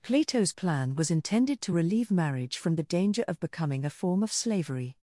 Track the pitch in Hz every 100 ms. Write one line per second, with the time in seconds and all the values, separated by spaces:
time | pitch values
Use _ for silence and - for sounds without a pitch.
0 | - 269 311 254 185 - 180 143 131 135
1 | 156 165 - 214 262 269 - 170 165 220
2 | 233 190 151 131 123 - 175 165 156 175
3 | 196 208 - 175 - - 156 135 143 -
4 | 185 185 214 - 233 202 151 131 127 -
5 | _